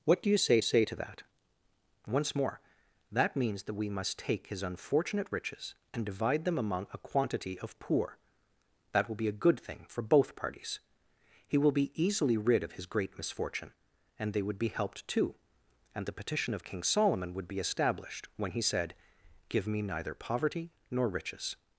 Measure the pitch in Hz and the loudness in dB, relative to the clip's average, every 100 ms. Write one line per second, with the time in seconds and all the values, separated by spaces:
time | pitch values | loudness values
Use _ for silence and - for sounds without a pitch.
0 | - 160 - - - 117 - 120 110 92 | 4 4 4 2 6 4 6 4 4 -2
1 | - - - _ _ _ _ _ _ _ | -8 -10 -20 _ _ _ _ _ _ _
2 | - 123 151 139 131 - _ _ _ _ | -2 0 0 0 -2 -4 _ _ _ _
3 | _ 107 175 143 120 101 - 104 107 98 | _ 0 0 2 0 -2 -6 -4 -2 -2
4 | 95 - - 110 - 98 92 90 - 143 | -4 -4 0 -2 -2 -4 -4 -6 0 0
5 | 170 202 - 95 - - - - _ 117 | 2 -4 -2 -4 -6 -10 -14 -16 _ -6
6 | 104 98 113 156 170 160 107 92 101 - | -4 0 0 2 0 0 0 -2 -4 -12
7 | - 139 135 - 95 95 110 - - 143 | -2 0 0 -2 -4 -6 -10 -12 0 0
8 | 87 - _ _ _ _ _ _ _ 98 | 0 -6 _ _ _ _ _ _ _ 0
9 | 104 107 110 104 - 131 - 78 80 - | 0 -2 -2 4 2 2 -4 -14 -8 -8
10 | 110 147 - - 65 - - - _ _ | 4 6 6 -4 -8 -8 -12 -12 _ _
11 | _ _ _ _ _ 143 147 139 139 - | _ _ _ _ _ 4 6 4 0 0
12 | 180 202 139 113 107 117 87 - 90 107 | 0 2 2 4 6 4 2 -8 -4 -2
13 | 98 - - - 73 - - _ _ _ | -2 -6 -10 -4 -4 -4 -10 _ _ _
14 | _ _ 107 104 98 101 113 - 101 - | _ _ -2 0 -2 0 -2 0 -4 -4
15 | - 226 120 - _ _ _ _ _ - | -4 0 0 -2 _ _ _ _ _ -6
16 | 98 98 - 151 - 101 - 92 - 214 | -6 -6 -6 -4 -2 -4 -6 -6 0 2
17 | 214 107 90 90 90 95 90 - 139 90 | 4 2 -2 -6 -4 -4 -4 0 0 0
18 | - - - - 98 104 - 98 82 - | -8 -12 -14 -6 -4 -2 0 0 -2 -8
19 | _ _ - - _ 113 98 107 104 82 | _ _ -20 -20 _ -2 0 -2 -2 -4
20 | 82 - - 120 151 170 165 _ _ 123 | -6 -8 -4 0 0 -2 -8 _ _ -2
21 | 120 90 - - - - _ | 0 -2 -6 -8 -10 -10 _